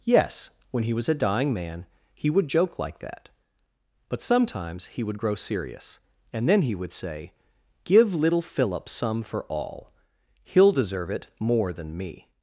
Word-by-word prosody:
Yes, - - +3 0.2
when 120 - -1
he 115 +1 -1
was 115 0 -2
a - - +5
dying 130 +1 +1
man 85 -3 -7 0.3
he 150 - -1
would 180 +2 +3
joke 170 +5 +1
like - - -6
that. - - -13 0.8
But - - -5
sometimes 95 - 0
he 120 - -6
would 105 -1 -4
grow 105 0 -1
serious, 95 - -6 0.3
and 115 +1 -2
then 200 +3 +6
he 120 - 0
would 90 -1 -7
say, 75 -4 -7 0.5
'Give 210 +2 +7
little 165 +1 +3
Philip 130 - -2
some 115 -1 -1
for 105 - -6
all. - - -7 0.5
He'll 195 +2 +7
deserve 95 - -2
it - - -5
more 110 -4 +1
than 80 -1 -10
me. 90 -2 -9
115 Hz, 170 wpm, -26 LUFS, -, 0.8 s, Give